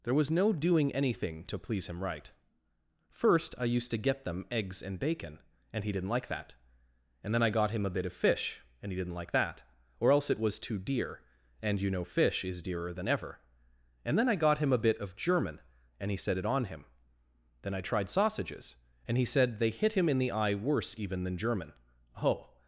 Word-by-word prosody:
There 120 - 0
was 150 0 +3
no 190 +6 +4
doing 160 -5 +3
anything 120 - -1
to - - -4
please 100 -7 -3
him 85 +1 -8
right. 95 -1 -5 0.8
First - - +3
I 125 - 0
used 120 0 +1
to 115 - +1
get 135 +5 0
them 90 +2 -5
eggs 100 -5 -2
and 95 -1 -7
bacon, 85 - -4 0.3
and 110 -2 -4
he 105 - -2
didn't 95 -1 -3
like 125 +1 -1
that; - - -7 0.7
and 105 +4 -1
then 115 - +4
I 115 - +4
got 105 -1 +3
him 105 -2 -1
a 95 - -3
bit - - -1
of - - -7
fish, - - +1 0.2
and 100 - -7
he 90 - -5
didn't 90 -1 -4
like 85 -1 -8
that, - - +1 0.4
or - - +5
else 145 +1 +5
it - - +1
was 110 -2 +2
too 110 -4 -3
dear, 120 +7 -3 0.4
and 100 -2 0
you 100 - +1
know 90 -2 -2
fish 90 - +2
is 90 -1 -5
dearer 85 0 -4
than 90 0 -5
ever; - - -1 0.6
and - - +1
then 240 +3 +4
I 220 - +3
got 150 -2 +4
him 145 -3 +2
a 120 -3 +3
bit 110 - +4
of 95 -2 -8
German, 175 +5 +1 0.4
and 100 - -3
he 100 - -1
said 95 - +1
it 95 - -3
on 135 -1 +1
him; 80 -8 -11 0.8
then 100 - -4
I 95 - -3
tried 100 0 -1
sausages, 200 - +1 0.3
and 120 - -1
he 130 - +4
said 125 -4 +4
they 115 -1 +3
hit 215 - +1
him 180 -4 +4
in 135 -3 +3
the 130 -1 +1
eye 105 -1 +1
worse 110 -1 +1
even 95 -3 -4
than 90 0 -3
German; 100 -8 -2 0.5
oh! - - 0
110 Hz, 220 wpm, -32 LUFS, 95-135 Hz, 0.8 s, or